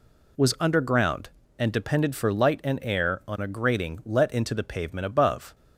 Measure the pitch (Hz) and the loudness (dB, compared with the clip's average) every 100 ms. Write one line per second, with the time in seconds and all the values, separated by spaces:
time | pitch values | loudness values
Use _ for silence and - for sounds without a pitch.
0 | _ _ _ - 135 - 165 160 131 123 | _ _ _ 2 2 4 2 2 4 2
1 | 92 65 - _ _ - 117 110 - 151 | 2 -2 -10 _ _ -2 -2 0 0 0
2 | 151 131 110 101 131 151 139 135 120 95 | 2 0 0 4 2 2 -4 -4 -2 0
3 | 87 92 - 104 101 101 123 113 82 80 | 0 -2 -6 -8 -6 -2 0 0 -2 -8
4 | - 113 123 120 113 110 - 92 82 92 | -2 0 2 0 -2 -4 -4 -6 -6 -4
5 | 95 131 127 64 - - _ | -2 2 2 0 -12 -20 _